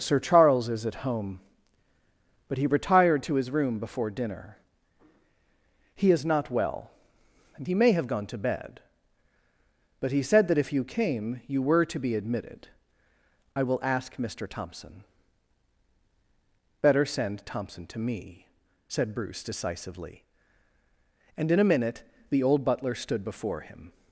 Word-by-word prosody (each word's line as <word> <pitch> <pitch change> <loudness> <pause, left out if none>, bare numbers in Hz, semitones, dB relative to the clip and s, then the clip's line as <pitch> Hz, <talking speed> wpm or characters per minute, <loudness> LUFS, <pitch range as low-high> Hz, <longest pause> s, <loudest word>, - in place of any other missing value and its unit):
"Sir 140 - +2
Charles 145 -7 +7
is 115 -2 -4
at 115 +2 -6
home, 100 -7 -4 1.1
but 135 - -5
he 140 - 0
retired 160 +1 +5
to 150 - -3
his 130 -2 0
room 135 -7 -1
before 115 0 -4
dinner. 105 -3 -8 1.4
He 195 -1 +3
is 165 -5 +4
not 155 -4 0
well, 125 - -3 0.6
and - - -12
he 180 - -1
may 235 +3 +6
have 165 -6 0
gone 105 -3 -4
to 120 - -9
bed, 100 - -5 1.2
but 135 0 -3
he 140 0 +2
said 215 +7 +5
that 170 -3 +2
if 145 - +1
you 135 -3 0
came 125 - -3
you 135 -1 -1
were 165 +4 +5
to 170 - -6
be 130 -3 -3
admitted. 110 +1 -5 0.9
I 135 - +1
will 130 -1 -1
ask 130 -1 -3
Mister 115 -4 -6
Thompson." - - -12 1.8
"Better 145 -1 +6
send 105 -8 -4
Thompson 90 -4 -9
to - - -13
me," 100 -6 -7 0.4
said 105 - -3
Bruce - - -7
decisively; - - -8 1.1
and 155 +1 -2
in 170 - +5
a 205 -3 +6
minute 115 -5 0 0.3
the 135 -2 +2
old 135 +1 +3
butler 125 -1 0
stood 105 -2 -4
before - - -6
him. - - -19
130 Hz, 145 wpm, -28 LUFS, 115-150 Hz, 1.8 s, Charles